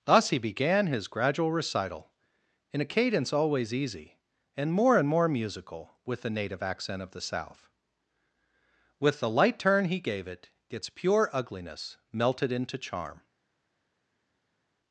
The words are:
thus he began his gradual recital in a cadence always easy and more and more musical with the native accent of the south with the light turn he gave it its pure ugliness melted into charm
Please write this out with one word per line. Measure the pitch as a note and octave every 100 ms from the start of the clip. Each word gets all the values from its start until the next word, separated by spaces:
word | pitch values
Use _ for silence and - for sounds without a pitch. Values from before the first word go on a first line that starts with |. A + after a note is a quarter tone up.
thus | - G3 A3
he | C3+
began | A2 G2+ C#3+ G3 F#3+
his | B2 F#2+
gradual | G#2+ C3 D3+ D#3+
recital | E3 - A2 F#2+ D#2+ - _ _ _ _ _ _
in | C#3+
a |
cadence | C#3+ G#3+ B3+ G3 B2+
always | D3 D#3 C#3 A2+
easy | B2 C#3 F#2 D2+ _ _ _ _ -
and | D3
more | F3+ B3+ A3+
and | C#3+
more | D#3+ E3
musical | C3+ G#2+ F#2 - E2 D2+ _
with | - B2
the | A#2
native | G#2+ G2+ F#2+
accent | F#2+ F#2 - F#2+
of | F#2
the | -
south | - F2+ D#2 - _ _ _ _ _ _ _ _ _ _ _ _ _ _
with | C#3+ C#3
the | A#2
light | A#2 G3+ A#3
turn | F#3+ G3
he | F#3 F3+
gave | F#3 G2+ F2+
it | F2+ - _ _
its | A#2 -
pure | - F3+ G#3+ A3
ugliness | C3+ A#2+ F#2 F2 D2 - - _
melted | A2 A#2+ C3 C3
into | B2 B2+ C3
charm | - F#2 D2+ D#2+ _ _ _ _ _ _ _ _ _ _ _ _ _ _ _ _ _